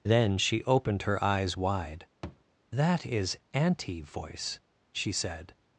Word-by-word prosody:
Then 110 -2 +5
she 110 +3 +3
opened 125 -7 +3
her 100 -2 0
eyes 95 -2 +2
wide." 95 -4 -3 0.7
That 160 +6 +2
is 100 -6 -1
auntie 135 - 0
voice," 75 - -7 0.3
she - - -1
said. - - -3
100 Hz, 125 wpm, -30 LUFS, 95-125 Hz, 0.7 s, Then